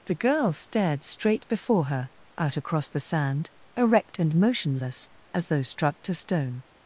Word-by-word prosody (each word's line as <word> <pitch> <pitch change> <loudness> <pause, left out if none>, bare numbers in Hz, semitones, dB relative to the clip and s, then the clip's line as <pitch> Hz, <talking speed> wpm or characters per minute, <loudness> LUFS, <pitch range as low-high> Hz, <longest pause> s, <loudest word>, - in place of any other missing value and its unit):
The 185 - -2
girl 245 - +2
stared 155 - -1
straight 215 0 0
before 220 - +1
her, 130 -2 -4 0.3
out 150 -5 -1
across 150 0 -1
the 145 - -3
sand, 145 +1 0 0.3
erect 230 -4 +3
and 160 -3 +1
motionless, 150 - +1 0.2
as 175 0 +3
though 155 -4 +1
struck 145 +3 -1
to 185 - -2
stone. 140 -8 0
160 Hz, 160 wpm, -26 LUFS, 140-210 Hz, 0.3 s, erect